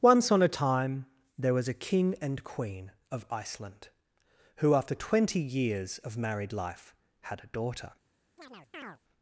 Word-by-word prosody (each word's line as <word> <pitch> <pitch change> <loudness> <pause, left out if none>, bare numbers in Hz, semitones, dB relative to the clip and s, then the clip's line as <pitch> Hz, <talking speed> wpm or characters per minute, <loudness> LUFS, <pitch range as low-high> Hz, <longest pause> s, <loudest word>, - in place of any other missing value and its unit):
Once 245 -1 +9
on 200 -2 +8
a 180 - +9
time 135 -2 0 0.3
there 130 -1 +2
was 125 0 +1
a 130 - -2
King 185 -1 +1
and 135 -2 -4
Queen 100 -7 -8 0.2
of 130 -4 -6
Iceland, 100 -1 -9 0.7
who, 150 -1 +5
after 135 -2 +2
twenty 220 -3 +2
years 120 - -2
of 120 -2 -10
married 110 -3 -3
life, 90 -5 -8 0.3
had - - -7
a - - -20
daughter. 120 +2 -6
130 Hz, 145 wpm, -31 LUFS, 110-150 Hz, 0.7 s, Once